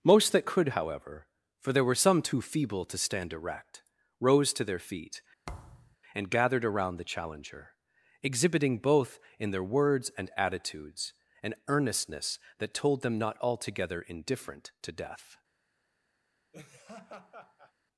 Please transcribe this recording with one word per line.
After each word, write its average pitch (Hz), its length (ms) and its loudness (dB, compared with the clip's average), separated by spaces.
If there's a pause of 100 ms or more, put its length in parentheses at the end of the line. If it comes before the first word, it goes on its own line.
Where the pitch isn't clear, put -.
Most 208 280 8
that - 160 2
could, 156 260 0
however, 76 560 -6 (320)
for - 140 -4
there 131 120 4
were 123 120 4
some 185 260 6
too 135 180 0
feeble 107 440 -2
to - 120 -10
stand 90 360 -4
erect, 82 500 -10 (380)
rose 135 320 6
to - 120 -2
their 98 140 -4
feet, - 440 -10 (920)
and 98 160 -4
gathered 123 340 4
around 98 300 0
the 85 80 -10
challenger, 76 720 -10 (480)
exhibiting 139 560 2
both 139 400 2 (180)
in 104 140 -2
their 95 120 -2
words 139 540 0
and 95 180 -8
attitudes, 90 760 -4 (300)
an 107 100 -6 (140)
earnestness 120 720 -2 (180)
that - 160 -6
told 139 300 0
them 113 160 -2
not 110 220 -2
altogether 95 600 -2
indifferent 85 720 -8 (100)
to - 100 -10
death. - 460 -14 (2500)